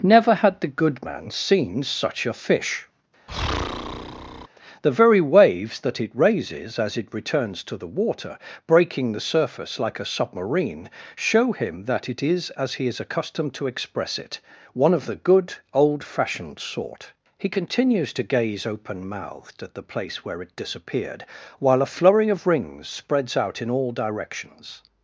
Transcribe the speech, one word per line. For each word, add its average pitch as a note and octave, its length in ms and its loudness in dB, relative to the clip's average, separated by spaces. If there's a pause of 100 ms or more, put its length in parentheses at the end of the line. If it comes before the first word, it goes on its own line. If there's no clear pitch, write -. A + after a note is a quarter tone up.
Never G#3+ 320 8
had F#3+ 260 2
the E3+ 60 0
good C#3+ 380 0
man C#3 240 -8
seen B2 560 0
such - 420 -4
a A#2 60 -2
fish! - 560 -2 (2000)
The D3 80 4
very A3+ 280 6
waves C3+ 600 6
that B2 200 -4
it A2+ 140 -2
raises B2 640 0
as G#2+ 180 -2
it A2+ 180 -6
returns A2 500 -4
to - 120 -8
the F#2 120 -10
water, D#3+ 500 -4 (300)
breaking D#3+ 460 4
the G#2 60 -6
surface - 600 -2
like A2 180 -2
a G2+ 80 -8
submarine, G#2 800 -4 (280)
show A#3 360 2
him F#2 340 -6
that A#2+ 220 -2
it B2 140 -6
is E3+ 300 -2
as C3+ 220 -4
he C3 120 -4
is A2+ 140 -4
accustomed - 560 -4
to C#3+ 100 -6
express - 540 -6
it - 200 -14 (340)
"one D3+ 200 4
of B2+ 120 -2
the G#2 100 -4
good F3+ 400 4 (180)
old D3 300 2
fashioned - 560 -6
sort." - 520 -10 (280)
He F#3+ 100 -4
continues G3+ 640 0
to A#2+ 120 -4
gaze A2 420 0
open G#2 420 -8
mouthed F2+ 540 -12
at - 120 -14
the - 140 -14
place - 380 -8
where F2+ 160 -6
it - 140 -14
disappeared, - 680 -6 (340)
while C3 220 4
a C3+ 120 -2
flurry G#3+ 360 6
of G3 180 0
rings D#2+ 400 0
spreads - 520 -2
out G#2 240 -2
in A#2 80 -4
all B2 220 0
directions. - 880 -8 (220)